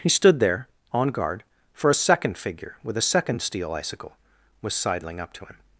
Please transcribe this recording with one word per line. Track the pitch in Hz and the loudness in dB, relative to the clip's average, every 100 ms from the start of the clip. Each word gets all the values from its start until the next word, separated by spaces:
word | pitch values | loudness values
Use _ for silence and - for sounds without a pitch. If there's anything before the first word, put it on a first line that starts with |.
He | 170 | 2
stood | - 196 151 | 6 6 6
there, | 101 95 127 _ _ | 2 0 -6 _ _
on | 120 135 | -2 0
guard, | 120 78 95 - _ _ | -2 -4 -6 -12 _ _
for | - 143 | 0 2
a | |
second | 143 - 175 120 90 | 4 4 4 2 -6
figure | 107 82 - - | -8 -8 -14 -10
with | 113 110 | -6 -4
a | |
second | - 180 - 117 | 0 0 0 -4
steel | - 98 85 | -4 -6 -4
icicle | 78 - - - _ _ _ _ _ | -6 -8 -12 -16 _ _ _ _ _
was | 107 | -6
sidling | - 104 90 82 85 | -4 -2 -4 -6 -10
up | 87 | -12
to | - - | -14 -18
him. | - _ | -20 _